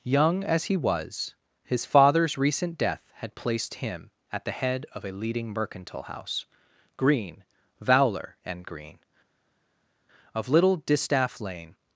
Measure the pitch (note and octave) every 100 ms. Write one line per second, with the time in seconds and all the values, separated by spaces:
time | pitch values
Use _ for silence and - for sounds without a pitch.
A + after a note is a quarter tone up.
0 | B2+ C#3 D#3 F#3 F#3+ D#3+ - F#3+ A#2+ E2+
1 | D#2+ - - _ _ _ _ B2+ - C#3+
2 | C#3 D#3+ D#3+ - C#3 - F3 E3 G#2 D#2+
3 | _ - A2+ - A#2+ A2+ - - A#2+ F2
4 | F#2 _ _ G#2 - - C3 C3 B2+ G#2
5 | G2 F#2+ A2+ A2+ A2+ G#2 G#2+ F#2 F#2 C#2+
6 | - D#2+ - - - _ _ _ _ -
7 | C3 C#3 F#2+ E2+ _ _ _ _ G#2+ C3
8 | C3+ F#2+ - _ - F2+ F2 D#2 D2+ -
9 | _ _ _ _ _ _ _ _ _ _
10 | _ _ _ A2+ A2 D3+ F#3 F3+ - D3
11 | - C3+ B2+ - G2+ F2 E2 - _